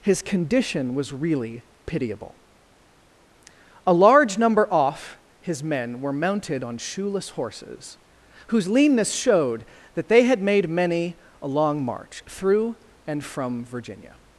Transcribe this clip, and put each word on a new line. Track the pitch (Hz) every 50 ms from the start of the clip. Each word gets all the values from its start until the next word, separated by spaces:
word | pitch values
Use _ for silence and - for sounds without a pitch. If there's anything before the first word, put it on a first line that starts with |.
His | - 208 190 -
condition | - - 202 185 175 147 226 262 - - - 160 131 123 127
was | 143 139 - 143
really | 131 156 170 156 135 117 113 117 113 - _ _ _ _
pitiable. | - 160 156 135 113 101 104 - - - _ _ _ _ _ _ _ _ _ _ _ _ _ _ _ _ _ _ _ _ _ _ - _ _ - _ - - _
A | 180 180
large | 170 190 214 262 294 302 208 190
number | 214 226 226 220 208 - -
off | 185 160 135 135 143 - - - - - _ _ _ _
his | - 180 165 131 147
men | 156 151 131 120 120 120 123
were | 135 139 139
mounted | 143 165 185 202 208 - - 151 131 127
on | 120 117
shoeless | 117 - - - 190 196 202 196 190 - -
horses, | - - 131 107 - - - - - - - - - _ _ _ _ _ _ _ - - -
whose | - 226 226 170
leanness | 175 214 262 294 302 269 233 202 - -
showed | - - 262 214 170 147 123 113 113 - - - - - - _
that | 170 160
they | - 214 240 254
had | 240 262 196
made | 190 202 202 202 180 160
many | 165 180 180 175 170 170 170 175 170 - - - _ _
a | -
long | 143 135 147 156 151 147 147 135
march | 120 101 - - - - - -
through | - - - 190 190 196 214 220 233 226 - - - - _ _
and | - 151 147 139
from | - - 151 135 123 123 120 120
Virginia. | 117 127 123 110 - 98 87 - - - - _ _ _